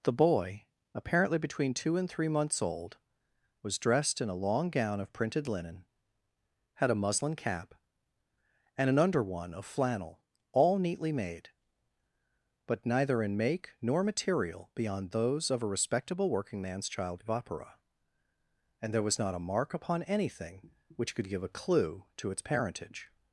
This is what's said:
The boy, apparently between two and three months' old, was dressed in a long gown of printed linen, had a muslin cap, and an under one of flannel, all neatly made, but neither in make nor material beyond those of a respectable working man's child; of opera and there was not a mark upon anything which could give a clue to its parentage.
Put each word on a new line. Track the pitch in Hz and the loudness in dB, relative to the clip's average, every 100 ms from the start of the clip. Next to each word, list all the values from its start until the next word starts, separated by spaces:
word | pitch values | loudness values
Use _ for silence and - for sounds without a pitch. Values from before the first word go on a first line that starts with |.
The | - | 0
boy, | 123 160 135 90 101 _ _ _ | 4 6 6 0 -8 _ _ _
apparently | - - 175 196 165 | -10 0 2 4 0
between | 151 - 139 | -2 -2 0
two | 123 160 175 | 0 0 0
and | 185 | -2
three | - 160 | -2 0
months' | 151 151 - | 2 0 0
old, | 92 82 87 - _ _ _ _ _ _ | -2 -2 -8 -14 _ _ _ _ _ _
was | 104 - | -6 0
dressed | 120 123 147 - | 4 4 4 -2
in | 113 | -2
a | |
long | 90 98 117 175 | 0 0 2 2
gown | 147 110 101 | 0 0 -2
of | 95 | -4
printed | - 110 156 147 | -2 -2 0 -2
linen, | 98 85 90 - _ _ _ _ _ _ _ _ | -4 -4 -12 -18 _ _ _ _ _ _ _ _
had | - 131 | 0 2
a | |
muslin | 107 101 104 143 | 4 2 0 -2
cap, | 160 117 87 90 - _ _ _ _ _ _ _ _ _ - | -2 -2 -4 -8 -20 _ _ _ _ _ _ _ _ _ 0
and | 131 | 4
an | 139 | 6
under | 180 165 | 6 4
one | 98 87 87 | 0 -4 -6
of | 85 | -10
flannel, | - - 127 113 82 85 _ _ _ | -6 0 0 0 -6 -14 _ _ _
all | 127 160 196 | 4 4 4
neatly | 175 - 160 | 0 -2 -2
made, | 143 90 85 - _ _ _ _ _ _ _ _ _ _ _ - | -2 -2 -6 -14 _ _ _ _ _ _ _ _ _ _ _ -6
but | 113 | -2
neither | 117 123 139 120 | 2 2 2 2
in | 104 | 2
make | 101 117 175 - - | 2 0 0 -6 -6
nor | 113 156 | 0 2
material | 202 202 - 170 85 87 - | 0 -2 0 0 0 -6 -12
beyond | - 110 98 95 | -4 -2 -2 -2
those | 113 117 147 - | 0 2 0 0
of | 123 | 0
a | 110 | 0
respectable | 98 - 120 - 175 190 | -2 0 0 0 -2 0
working | 101 98 104 | 0 -2 -6
man's | 95 92 - | -4 -4 -6
child; | - 90 90 | -4 -4 -6
of | 113 | -4
opera | 117 - 78 - - _ _ _ _ _ _ _ _ _ _ | -4 -2 -8 -8 -20 _ _ _ _ _ _ _ _ _ _
and | 110 | -2
there | 110 | 0
was | 104 - | 2 0
not | 101 | 0
a | 90 | -2
mark | 87 104 139 | -2 -2 -2
upon | - - 170 | -6 -2 -4
anything | 165 202 175 - 80 98 - _ _ | 0 0 -2 -4 -12 -12 -20 _ _
which | - 117 | -6 -4
could | - 95 | -2 -4
give | 95 | -4
a | 92 | -4
clue | - - 170 82 92 - - | -6 2 4 4 -2 -16 -8
to | 101 | -6
its | 95 | -6
parentage. | - 127 107 - - - - _ _ | -2 0 0 -6 -12 -14 -16 _ _